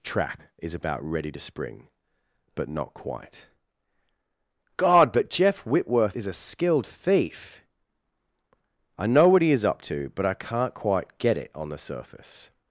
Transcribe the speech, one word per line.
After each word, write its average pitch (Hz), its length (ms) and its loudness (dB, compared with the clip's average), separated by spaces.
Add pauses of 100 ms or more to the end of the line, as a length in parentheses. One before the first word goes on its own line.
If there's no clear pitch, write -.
"Trap - 400 -4 (140)
is 82 160 -8
about 78 300 -6
ready 78 280 -4
to 71 80 -14
spring, 57 500 -10 (640)
but 65 140 -6
not 76 240 -6
quite. - 540 -12 (1300)
God, 175 340 6
but 120 180 2
Jeff 196 360 0
Whitworth 113 520 0
is 104 140 -8
a 95 60 -4
skilled 160 540 0
thief! - 760 -4 (1400)
I 95 80 -2
know 147 220 6
what 185 140 6
he 160 80 4
is 117 140 2
up - 180 0
to 71 320 -6
but 95 120 -2
I 95 80 0
can't 120 400 -4
quite - 440 -4
get 113 180 0
it 67 180 -10
on 76 140 -8
the 73 100 -8
surface. - 720 -14 (200)